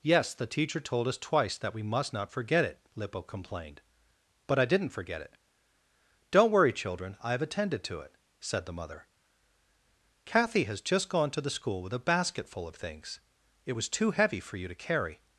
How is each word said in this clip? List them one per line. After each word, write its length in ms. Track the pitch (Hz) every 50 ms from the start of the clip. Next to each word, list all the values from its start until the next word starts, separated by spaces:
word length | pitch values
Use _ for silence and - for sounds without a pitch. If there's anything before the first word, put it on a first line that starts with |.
"Yes, 320 | - 151 165 165 - - -
the 140 | - 120
teacher 320 | - - 147 156 156 - 160
told 280 | - - 127 120 117
us 100 | 127 127
twice 400 | - - - - 151 123 98 - -
that 160 | - 104 107
we 80 | 110 107
must 320 | 107 113 131 143 - -
not 180 | 104 101 -
forget 340 | - 131 117 110 156 170 147
it," 160 | 92 - _ _ _ _
Lippo 260 | 107 104 - - 95
complained, 640 | 82 - - 98 87 - 101 87 80 76 73 - _ _ _ _ _ _ _ _ _ _ _ _ _
"but 120 | - 139 131
I 60 | 127
didn't 260 | 120 170 196 196 135
forget 320 | - 107 90 95 87 78
it." 140 | 73 - - _ _ _ _ _ _ _ _ _ _ _ _ _ _ _ _ _ _ _
"Don't 220 | - 185 226 226
worry, 200 | 208 196 175 131
children, 440 | 101 - - 95 90 85 92 95 101 -
I 120 | - 117
have 100 | 123 123
attended 400 | - 117 - 202 208 196 151 101 -
to 160 | - 95 78
it," 140 | 71 - _ _ _ _ _ _
said 260 | - - - 101 90
the 60 | -
mother. 360 | 85 85 82 76 78 76 - _ _ _ _ _ _ _ _ _ _ _ _ _ _ _ _ _ _ _ _ _ _ _ _
"Kathy 400 | - - 226 233 226 - 214 139
has 160 | 123 107 98
just 280 | - - 180 190 185 -
gone 240 | - 170 151 143
to 80 | - 156
the 100 | 139 143
school 320 | - - - 120 98 92
with 120 | 90 95 120
a 100 | 123 -
basket 440 | - 170 180 180 - - - - -
full 200 | - 101 87 82
of 80 | -
things. 420 | - - 85 78 78 - - - - _ _ _ _ _ _ _ _ _
It 60 | 135
was 180 | 127 113 107
too 240 | - - - 220 220
heavy 300 | - - 214 208 - 95
for 160 | - - -
you 100 | 92 90
to 80 | 85 90
carry." 460 | - - - 170 147 98 98 113 - _ _ _